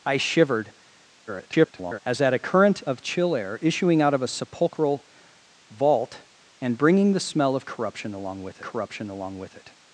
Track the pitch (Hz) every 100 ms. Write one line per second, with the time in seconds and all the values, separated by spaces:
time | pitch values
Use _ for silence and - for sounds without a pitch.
0 | 139 139 - 165 151 113 107 _ _ _
1 | _ _ - 95 - 160 160 - 90 101
2 | 127 123 135 123 - 185 202 185 - 127
3 | - - 175 139 95 110 160 - 185 160
4 | 147 139 123 - 127 - 170 - 147 143
5 | _ - - _ _ _ _ 107 143 127
6 | 127 - - _ _ _ 127 117 147 190
7 | 202 185 - 156 135 131 - - 107 -
8 | 110 98 98 95 95 - - 117 101 -
9 | 107 98 95 95 92 - - _ _